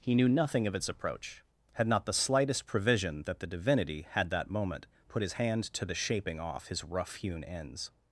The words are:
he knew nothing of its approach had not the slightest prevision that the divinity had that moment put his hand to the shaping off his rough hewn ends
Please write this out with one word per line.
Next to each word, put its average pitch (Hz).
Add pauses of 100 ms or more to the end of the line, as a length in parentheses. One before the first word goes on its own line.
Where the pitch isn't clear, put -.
he 123
knew 127
nothing 135
of 98
its 95
approach - (300)
had 113
not 110
the 104
slightest 135
prevision 98
that 90
the 92
divinity 87
had 90
that 87
moment 95 (200)
put -
his 95
hand 113 (100)
to -
the 90
shaping 90
off 80
his -
rough 87
hewn 85
ends 78 (220)